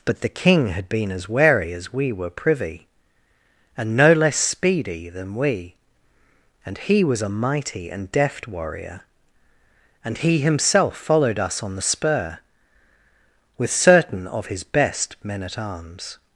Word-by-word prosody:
But - - -3
the - - -2
king 175 -10 +4
had 95 +1 -7
been 110 -3 -3
as 95 +1 -9
wary 120 - +4
as 90 +5 -12
we 135 0 -2
were 90 -5 -7
privy, 105 - -3 0.9
and 110 0 -4
no 150 +6 +9
less 155 -4 +2
speedy 105 - 0
than 95 +3 -11
we; 110 -10 -3 0.9
and 95 +1 -11
he 205 0 +3
was 125 -9 0
a 105 - -4
mighty 120 -4 -4
and 95 -1 -10
deft 145 -1 -1
warrior, 80 -3 -11 1.0
and 115 -1 -7
he 165 +3 +2
himself 160 +5 +3
followed 150 -8 +1
us 90 -1 -3
on 100 -4 -8
the 95 - -3
spur 115 - -1 1.2
with - - -2
certain 165 - +5
of 110 +3 -8
his 95 -3 -7
best - - 0
men 100 -1 -8
at 90 +3 -9
arms. 90 -4 -11
110 Hz, 150 wpm, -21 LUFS, 95-145 Hz, 1.2 s, no